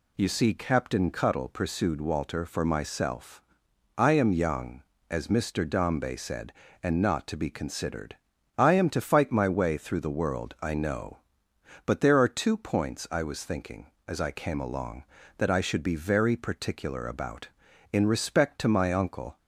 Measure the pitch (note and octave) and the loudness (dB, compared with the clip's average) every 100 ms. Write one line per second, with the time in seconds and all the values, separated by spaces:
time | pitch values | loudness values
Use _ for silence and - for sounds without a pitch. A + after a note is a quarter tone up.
0 | _ - F#2+ - A2+ - - B2+ - G#2+ | _ -2 0 2 2 0 2 0 2 0
1 | F2 - A#2+ D2 B1+ - F#2 - F#2 D2 | 2 2 0 0 -6 -6 -6 0 -2 0
2 | D2+ D2+ C#2+ E2 E2+ - E2 D#2 D2+ - | -2 -2 -2 -6 -4 -2 0 0 -2 -4
3 | D2 A#1+ - - _ _ _ _ _ - | -4 -4 -12 -20 _ _ _ _ _ 0
4 | B2+ D#3 A2+ E2+ E2 C#2 B1 B1+ _ _ | 2 4 4 4 2 -2 -6 -14 _ _
5 | _ E2 C#2+ A2+ - - D#2+ G2 F2 D#2+ | _ -6 2 0 0 -4 -2 0 0 0
6 | C2 B1 - A#1+ A1+ - - - F2+ E2 | -2 -8 -8 -8 -8 -18 -20 -8 -2 2
7 | G2+ D#2+ - D#2 D#2 - D2 - D#2+ A1+ | 2 0 -4 -6 -6 -6 -8 -6 -6 -8
8 | A1 - _ _ _ - C3+ F#3 F3 B2+ | -14 -20 _ _ _ 2 4 6 4 0
9 | - D3+ C#3 A2 G2 F#2 F2 D2+ - F2 | 2 4 4 2 4 4 2 0 -2 -2
10 | D#2 D2 D#2+ B1 A#1 - D#2 D#2 D2+ B1 | -2 -2 -2 -2 -8 -8 -4 -2 -2 -4
11 | G1+ - _ _ _ _ _ - - G#2 | -8 -16 _ _ _ _ _ -8 -2 4
12 | C#3+ C#3+ B2 - A3 G#3+ - G2 C#2 B1+ | 6 6 4 2 0 -2 -2 -2 -2 -6
13 | - E2+ D#2 C#2 - D2+ - G#1+ - _ | -6 -4 -4 -6 -6 -6 -6 -16 -18 _
14 | - F2 D#2 - - D2+ B1+ C2 B1 A#1+ | -10 -4 -4 -4 -4 -4 -4 -6 -8 -12
15 | - - - - G2 F#2 - F#2 D#2+ D#2+ | -18 -20 -20 -2 2 2 0 -2 -2 -4
16 | E2+ G#2 A2+ A#2 - E2+ - E2+ D#2+ C2 | 0 2 2 0 -4 -6 -6 -6 -6 -6
17 | A#1 A#1+ B1+ A#1 - _ _ - _ G#2 | -8 -6 -8 -10 -18 _ _ -20 _ 2
18 | G#2 A2+ - - C#3+ - B2 G#2 F2+ F#2 | 4 2 2 2 2 0 2 2 2 0
19 | F#2 - A#1+ - | -2 -4 -12 -12